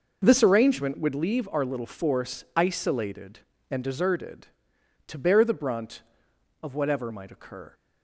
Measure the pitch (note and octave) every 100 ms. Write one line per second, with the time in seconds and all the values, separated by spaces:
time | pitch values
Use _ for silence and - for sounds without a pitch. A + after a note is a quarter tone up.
0 | _ _ F#3+ B3+ G#3 G3+ C4+ F3+ C#3 D3+
1 | D3+ C#3 F3 A#3+ F#3+ D#3 C3 B2+ A#2 -
2 | D#3+ C3 B2 - - - F3+ F3 F#3+ B2+
3 | G#2+ G2 F#2+ G#2 _ _ _ C3 C3 C3
4 | F#3 F3 F2+ - - _ _ _ _ _
5 | - D3 E3+ G#3 A3+ E3 C#3+ A#2 A2+ -
6 | _ _ _ _ _ _ C#3+ C3+ D3 C#3+
7 | A#2+ G#2 F#2+ F#2+ - G2 E2+ _ _ _